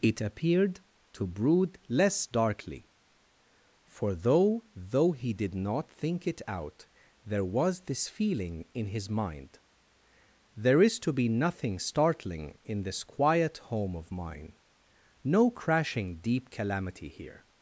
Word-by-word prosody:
It 110 - +3
appeared 175 - +1 0.3
to 100 - -4
brood 165 - +2
less 195 +11 +4
darkly. 115 -3 -2 1.0
For 100 -2 -3
though 185 - +4
though 130 - +2
he 125 -7 -4
did 100 -2 -4
not 105 +11 -3
think 170 +3 -4
it 175 - -3
out, 85 -5 -9 0.4
there 105 -1 -1
was 170 - 0
this 135 -8 -2
feeling 90 - -3
in 115 -4 -4
his 105 0 -6
mind: 95 -11 -5 1.0
"There 125 - +6
is 225 +2 +6
to 165 - 0
be 130 -4 +1
nothing 120 - 0
startling 95 - 0
in 105 -3 -5
this 95 -1 -4
quiet 160 +2 +2
home 100 -6 -4
of 85 +2 -13
mine, 85 -3 -10 0.6
no 215 - +6
crashing 150 - -1
deep 125 +8 -2
calamity 95 -6 -5
here." - - -16
115 Hz, 135 wpm, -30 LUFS, -, 1.0 s, There